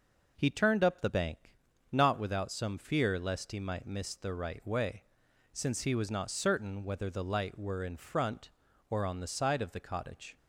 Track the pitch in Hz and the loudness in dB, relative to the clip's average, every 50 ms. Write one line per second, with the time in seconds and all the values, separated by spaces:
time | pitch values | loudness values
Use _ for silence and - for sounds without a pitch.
0 | _ _ _ _ _ _ _ - 143 143 - - 214 220 220 208 180 180 175 - | _ _ _ _ _ _ _ 0 0 2 4 4 4 4 6 6 6 4 4 4
1 | - 104 - 95 87 80 80 - _ - _ _ _ _ _ _ _ _ - 131 | -2 2 2 2 2 2 -2 -8 _ -20 _ _ _ _ _ _ _ _ 4 6
2 | 143 139 113 110 107 95 98 95 95 - - - 120 104 98 92 - - 151 156 | 6 6 4 2 -2 0 0 0 0 -2 -4 -4 -2 -2 -2 -4 -4 0 2 4
3 | 131 104 95 87 87 95 95 92 - - - 101 98 95 92 90 - - 98 98 | 4 4 4 2 0 -2 -2 -2 -4 -8 -6 -6 -4 -4 -4 -4 -6 -6 -4 -4
4 | 92 - - - - 98 92 87 87 82 82 - _ 98 110 123 117 90 98 104 | -4 -6 -8 -6 -6 -4 -4 -2 -4 -4 -6 -6 _ -2 0 0 0 -2 -4 -8
5 | _ _ _ _ _ _ _ _ _ _ _ - - 139 117 - - 135 127 117 | _ _ _ _ _ _ _ _ _ _ _ -4 -2 -2 -2 0 0 0 0 0
6 | 107 95 107 98 98 - - - - 196 196 - 107 98 98 101 98 98 98 - | 0 0 -2 -4 -4 -4 -6 0 2 2 2 2 0 -4 -6 -4 -4 -4 -4 -2
7 | 101 98 87 101 90 92 101 104 98 90 - - 101 98 95 92 92 90 85 80 | -2 -4 -2 -4 -2 0 0 0 0 -2 -6 -6 -4 -4 -2 -2 -2 -4 -6 -8
8 | - - - 165 131 107 113 - - - _ _ _ _ _ _ _ _ 110 104 | -12 -4 -2 0 0 0 -2 -6 -12 -20 _ _ _ _ _ _ _ _ -2 0
9 | 101 92 92 90 90 87 - - 135 135 143 135 110 87 - 92 - - 95 87 | 0 0 -2 -2 -4 -6 -2 0 2 2 2 0 -2 -4 -4 -10 -8 -4 -6 -4
10 | - - 82 - - - - _ _ | -4 -6 -12 -14 -16 -18 -18 _ _